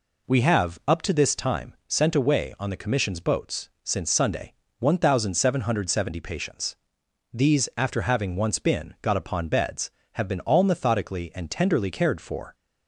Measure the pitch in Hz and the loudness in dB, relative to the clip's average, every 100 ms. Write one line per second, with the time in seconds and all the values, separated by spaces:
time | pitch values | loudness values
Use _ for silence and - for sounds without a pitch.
0 | _ _ - 131 135 151 87 87 - 160 | _ _ 0 2 4 4 2 -2 0 0
1 | - 151 143 - 131 85 60 - _ - | 2 2 2 2 -2 -4 -6 -18 _ 0
2 | 156 156 123 131 67 55 101 95 98 131 | 2 4 2 2 0 -6 -6 -4 -2 -2
3 | 113 87 - 67 - - - _ - - | -2 -2 -2 -2 -4 -12 -12 _ -6 -4
4 | 85 - 127 82 - _ _ _ 123 175 | -2 0 0 -2 -10 _ _ _ 0 2
5 | 156 131 104 87 131 131 104 110 92 - | 4 2 0 0 0 0 -2 -2 0 -2
6 | 95 82 - 78 - - - - _ _ | -2 -6 -6 -8 -8 -8 -10 -10 _ _
7 | _ _ _ 117 143 147 - - 131 117 | _ _ _ 0 2 2 0 -2 -2 0
8 | 101 123 98 90 107 - 170 101 - - | 0 0 0 0 -2 0 0 0 -4 -6
9 | 113 95 - 90 82 127 82 - - _ | 0 0 0 -4 0 0 -2 -6 -10 _
10 | _ - 98 98 - 151 196 170 127 110 | _ -6 -4 -4 2 4 4 2 2 0
11 | - 92 87 - 82 - 190 156 98 - | -2 -6 -6 -8 -8 -2 2 2 0 0
12 | 170 87 - 76 - _ _ _ | 0 0 -6 -8 -8 _ _ _